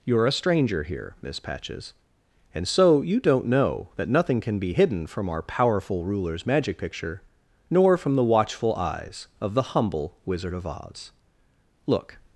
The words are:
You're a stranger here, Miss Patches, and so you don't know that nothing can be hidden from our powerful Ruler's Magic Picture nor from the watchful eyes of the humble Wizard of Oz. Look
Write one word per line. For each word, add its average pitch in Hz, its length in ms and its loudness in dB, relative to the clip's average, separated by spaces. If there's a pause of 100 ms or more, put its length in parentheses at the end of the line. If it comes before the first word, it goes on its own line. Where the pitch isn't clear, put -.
You're 117 220 2
a 135 60 2
stranger 135 500 2
here, 71 400 -8
Miss 69 180 -10
Patches, - 540 -10 (600)
and 85 120 -4
so 165 360 6
you 185 160 0
don't 139 260 4
know 120 520 2
that 87 100 -2
nothing 135 320 2
can 104 220 -2
be 92 120 -2
hidden 104 360 0
from 101 240 -6
our 80 100 -2
powerful 101 640 0
Ruler's 90 400 -4
Magic 123 320 0
Picture - 460 -8 (460)
nor 180 280 4
from 139 180 -2
the 131 80 2
watchful 113 540 2
eyes - 500 -6 (140)
of 104 140 -4
the 127 200 -2
humble 82 500 -2
Wizard 90 300 -4
of 90 120 -8
Oz. - 440 -14 (760)
Look - 320 -2 (180)